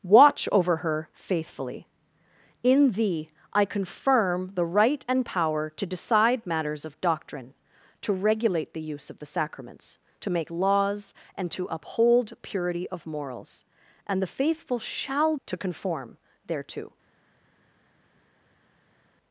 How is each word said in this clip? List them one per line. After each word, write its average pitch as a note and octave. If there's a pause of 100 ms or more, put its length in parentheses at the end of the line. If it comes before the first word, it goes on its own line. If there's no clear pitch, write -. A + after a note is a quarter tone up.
Watch A#3
over E3+
her D#3
faithfully. D#3 (760)
In C4
thee F3+ (240)
I G#3
confirm F#3+
the F3+
right G#3
and B3+
power D#3
to -
decide G#3+
matters D3+
of D#3
doctrine, D3 (480)
to -
regulate G3
the D#3+
use D3+
of -
the D3
sacraments, C3+ (220)
to -
make F3
laws G3 (240)
and F3+
to F3+
uphold A#3 (100)
purity F3
of F3
morals. C#3 (420)
And F#3+
the F#3+
faithful C#4
shall D4+ (100)
to -
conform E3 (300)
thereto. D3 (2500)